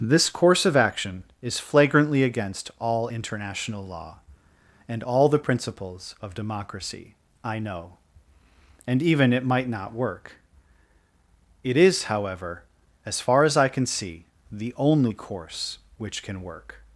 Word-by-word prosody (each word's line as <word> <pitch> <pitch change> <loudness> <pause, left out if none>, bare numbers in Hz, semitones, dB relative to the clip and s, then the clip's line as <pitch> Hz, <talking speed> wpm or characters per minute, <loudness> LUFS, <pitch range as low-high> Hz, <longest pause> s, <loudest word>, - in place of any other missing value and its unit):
This 160 +9 +5
course 180 +2 +5
of 190 - +3
action 100 -7 +1 0.2
is 120 - -3
flagrantly 145 -1 +4
against 115 -7 -4
all 115 +1 -2
international 105 -3 -7
law 85 -1 -14 0.7
and 115 -2 -7
all 130 +5 +4
the 150 0 +3
principles 100 -9 -6
of 105 -5 -13
democracy, 105 -4 -9 0.3
I 110 0 -5
know; 90 -5 -9 0.9
and 125 +1 +1
even 145 -7 +4
it 130 +1 +1
might 125 -1 0
not 110 0 -8
work. 125 +1 -6 1.3
It 130 +3 0
is, 185 +1 +7
however, 95 -5 -5 0.5
as - - -3
far 130 +4 +4
as 155 -1 +3
I 135 -2 +6
can 130 -1 -2
see, 85 - -5 0.3
the 115 +4 -8
only 140 -6 +3
course - - -9 0.2
which 105 -3 -8
can 95 -3 -11
work." 90 -7 -16
115 Hz, 140 wpm, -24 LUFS, 100-135 Hz, 1.3 s, is